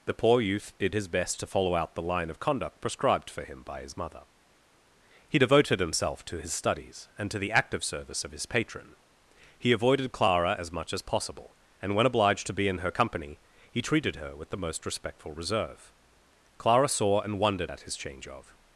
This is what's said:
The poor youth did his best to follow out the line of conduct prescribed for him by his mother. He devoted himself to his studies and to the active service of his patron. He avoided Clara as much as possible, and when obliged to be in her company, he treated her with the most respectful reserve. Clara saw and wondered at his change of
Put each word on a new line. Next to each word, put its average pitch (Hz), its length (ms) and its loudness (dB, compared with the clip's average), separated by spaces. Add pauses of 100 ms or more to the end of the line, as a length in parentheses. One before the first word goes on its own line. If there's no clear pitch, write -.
The 104 100 -4
poor 120 260 6
youth 101 380 0
did 95 160 0
his 101 160 -2
best 90 320 -2
to 95 60 -6
follow 92 280 2
out 82 200 -2
the 85 60 -4
line 85 280 -2
of 82 100 -10
conduct 107 400 -2
prescribed 113 500 0
for - 140 -10
him 65 200 -14
by 67 180 -10
his 71 160 -14
mother. 85 240 -8 (1040)
He - 100 0
devoted 135 440 6
himself 80 440 -2
to - 120 -8
his 82 160 -6
studies - 640 -4
and 104 120 -4
to 104 100 -4
the 101 120 -4
active 113 320 0
service 71 400 -8
of 73 80 -10
his 73 140 -10
patron. - 500 -4 (640)
He 123 160 4
avoided 127 400 2
Clara 90 440 4
as 87 140 -8
much 82 220 -6
as 92 80 -6
possible, - 560 -6 (240)
and 98 140 -2
when 110 100 4
obliged 107 420 4
to - 60 -6
be 98 160 2
in 92 80 0
her 87 140 -2
company, 78 500 -2 (300)
he 120 100 -2
treated 117 340 0
her 73 220 -10
with 76 140 -12
the 110 60 -6
most 85 280 -6
respectful - 480 -10
reserve. 85 600 -4 (640)
Clara 117 300 6
saw 101 320 4
and 104 200 -2
wondered 92 320 2
at 73 120 -12
his - 160 -12
change 67 300 -12
of 67 300 -18 (200)